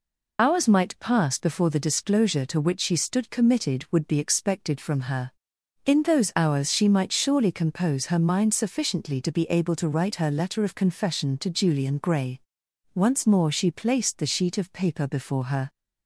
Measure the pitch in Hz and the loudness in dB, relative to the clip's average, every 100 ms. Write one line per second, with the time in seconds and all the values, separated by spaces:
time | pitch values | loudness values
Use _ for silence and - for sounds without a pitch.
0 | _ _ _ - 247 320 226 196 180 - | _ _ _ 2 4 4 4 4 2 -6
1 | - 240 147 - 165 - 170 147 156 - | 0 2 2 0 -2 2 2 2 0 -2
2 | - 208 220 147 131 160 151 180 - 170 | 0 2 4 0 -2 0 0 -2 -2 -2
3 | - 254 233 - 233 247 - 131 - 170 | 0 -4 -4 2 4 4 0 -4 0 -2
4 | 151 147 147 - - 190 - 143 - 143 | 0 -2 0 -2 -2 -4 -4 -4 -2 -4
5 | 127 131 127 _ _ _ _ _ - 285 | -2 -4 -6 _ _ _ _ _ 0 2
6 | 302 311 208 - 160 143 143 - 208 196 | 4 2 2 0 0 0 -2 0 4 4
7 | 190 - - 285 214 - 160 - 175 135 | 2 -2 0 0 0 0 -4 -2 -2 -2
8 | - 175 165 185 214 - 208 - 302 165 | 0 0 2 2 0 0 -4 -4 -4 -4
9 | - 131 160 170 160 170 165 165 165 151 | -4 -4 -2 -2 0 0 0 -2 -2 0
10 | 190 - 156 147 180 - 208 - 185 - | -2 -2 -2 0 -2 -2 -4 0 -2 0
11 | 196 - 139 135 196 165 185 143 135 139 | -4 -2 -4 -2 -4 0 0 2 -2 -2
12 | - 156 127 127 _ _ _ _ _ 180 | -2 -2 -2 -8 _ _ _ _ _ 0
13 | 208 269 220 196 160 - 180 - 220 262 | 0 2 2 4 2 2 -2 0 -2 0
14 | - - 147 - 180 208 175 - 180 - | -2 -4 -4 -2 -2 -2 -6 -2 -4 -2
15 | 139 139 - 135 127 135 135 _ _ _ | -4 -4 -4 -4 -2 -4 -4 _ _ _